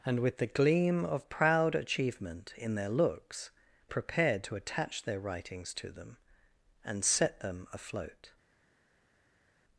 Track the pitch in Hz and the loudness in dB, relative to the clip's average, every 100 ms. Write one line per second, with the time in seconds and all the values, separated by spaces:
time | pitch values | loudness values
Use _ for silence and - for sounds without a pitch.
0 | 135 123 123 - 120 - 143 170 175 175 | 0 2 2 2 -2 4 6 6 4 2
1 | 170 151 - - 156 160 160 156 - - | 0 -2 -4 2 6 6 4 2 -2 0
2 | 127 - 92 85 - - 117 107 101 123 | 0 -2 -8 -8 -12 -8 -2 0 0 2
3 | 156 78 _ - - _ _ _ _ 131 | 2 0 _ -12 -12 _ _ _ _ -6
4 | - - 160 101 - 101 - - 156 - | -2 2 2 2 -4 -8 -6 -4 -4 -6
5 | - 98 98 87 - 90 87 - 92 87 | -6 -4 -4 -6 -8 -12 -10 -10 -12 -14
6 | 87 117 _ _ _ _ _ _ - 101 | -16 -18 _ _ _ _ _ _ -8 -2
7 | - - 165 - 98 90 - 104 - 104 | 0 2 0 0 -8 -8 -10 -14 -10 -8
8 | 78 - - _ _ _ _ _ _ _ | -8 -14 -20 _ _ _ _ _ _ _
9 | _ _ _ _ _ _ _ | _ _ _ _ _ _ _